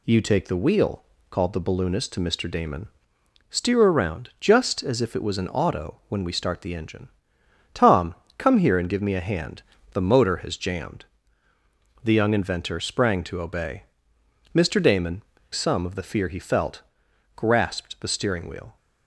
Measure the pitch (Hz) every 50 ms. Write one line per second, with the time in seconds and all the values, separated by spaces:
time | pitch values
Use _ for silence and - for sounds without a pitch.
0 | _ - 117 113 107 - 107 95 - - 95 90 98 156 214 202 139 - - -
1 | _ _ _ _ _ _ - 98 90 90 101 95 85 98 95 90 92 90 90 110
2 | - - - 101 87 87 - - - 85 82 82 82 78 69 71 101 - _ _
3 | _ _ _ _ _ _ _ _ _ _ - - - 240 247 240 220 190 170 135
4 | 98 80 80 - 123 - _ _ - - 208 254 247 - - - - - 120 117
5 | 117 - - - - 107 95 98 92 - - 127 160 175 - 78 78 - - _
6 | _ _ 107 101 92 87 90 - - 92 87 - - 90 87 82 78 - - -
7 | 131 - _ _ _ _ _ _ _ _ _ _ _ _ _ - 247 233 147 95
8 | 85 85 - _ _ _ _ - - 262 269 220 175 127 92 90 87 90 101 95
9 | 101 101 95 92 87 98 104 82 80 - - - _ _ _ _ _ - - 101
10 | 92 92 117 135 117 95 90 - - - - - - 95 90 85 64 50 - -
11 | - _ _ _ _ _ _ _ _ _ _ _ _ _ _ _ _ _ _ _
12 | - 113 113 110 104 104 110 101 92 - 92 87 87 - 85 82 - - - -
13 | 127 113 110 90 82 - 98 87 85 82 87 87 82 78 67 - - _ _ _
14 | _ _ _ _ _ _ _ _ _ _ _ 156 175 - - 214 170 135 101 92
15 | 87 85 87 104 _ _ _ _ _ _ - - - 170 139 92 87 87 95 95
16 | - - - 110 95 85 95 90 - - 127 101 82 69 - - _ _ _ _
17 | _ _ _ _ _ _ _ - - 110 117 117 92 - - - _ _ - _
18 | - - - - - 101 92 85 82 - 85 - - 113 _ _ _ _ _ _
19 | _